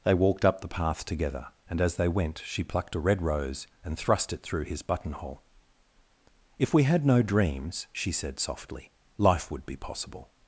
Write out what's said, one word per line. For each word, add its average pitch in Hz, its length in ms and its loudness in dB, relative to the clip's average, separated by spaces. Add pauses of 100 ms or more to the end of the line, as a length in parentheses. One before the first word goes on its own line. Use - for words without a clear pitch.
They 98 100 4
walked 92 320 4
up 95 160 4
the 85 60 -10
path 80 380 -2
together, 73 420 -4 (220)
and 85 100 -4
as 87 160 2
they 87 120 2
went 85 380 0
she - 180 -6
plucked - 320 -4
a 87 40 -2
red 90 220 2
rose 76 460 -2 (160)
and 78 140 -6
thrust - 360 0
it - 100 -8
through 78 220 -4
his - 160 -8
buttonhole. 76 640 -6 (1120)
"If - 160 2
we 156 100 6
had 147 220 4
no 127 160 8
dreams," 90 720 0
she - 200 -4
said 73 280 -6
softly, - 520 -8 (260)
"life 92 340 4
would 69 160 -8
be 67 100 -8
possible. - 540 -12 (160)